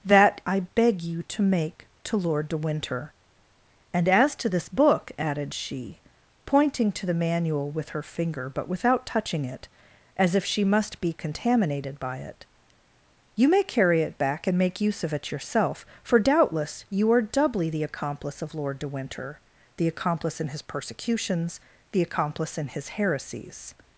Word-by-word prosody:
That 200 +1 +8
I 190 +2 +1
beg 230 -5 +4
you 170 0 -5
to 210 - -3
make 180 -4 0 0.2
to 220 - -1
Lord 155 -5 -1
de 160 - -2
Winter. 150 -3 -4 0.8
And 175 +1 +2
as 260 +10 +6
to 230 - -1
this 180 -4 -1
book," 285 +10 +3
added 145 -1 -3
she, 125 -4 -7 0.5
pointing 275 -6 +3
to 190 - -6
the 175 - +1
manual 165 -4 0
with 155 0 -6
her 150 - -5
finger 155 -7 -5
but - - -5
without 245 +8 +1
touching 170 - -2
it, 130 +1 -10 0.5
as 190 0 +3
if 195 -1 +2
she 205 - +1
must 210 +1 +2
be 170 -3 -1
contaminated 150 - -1
by 130 -1 -6
it, - - -13 0.9
"you 250 +5 +6
may 385 +6 +6
carry 180 - +4
it 155 - -4
back 145 +6 -1
and 185 -1 +2
make 185 +2 +1
use 210 -4 0
of 160 - -4
it 150 - -4
yourself, - - -1 0.2
for 235 - +5
doubtless 205 - +2
you 205 +2 +2
are 245 - +6
doubly 220 - +1
the 155 -1 -2
accomplice 145 -1 -7
of 165 -1 -7
Lord 140 -3 -5
de 145 - -6
Winter, 135 +1 -8 0.4
the 170 - +1
accomplice 165 -1 -2
in 155 - -3
his 150 +1 -8
persecutions, 175 - -3 0.3
the 185 -4 +3
accomplice 160 -1 -3
in 155 -3 -3
his 140 +4 -8
heresies." 190 - -4
170 Hz, 170 wpm, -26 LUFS, 150-205 Hz, 0.9 s, That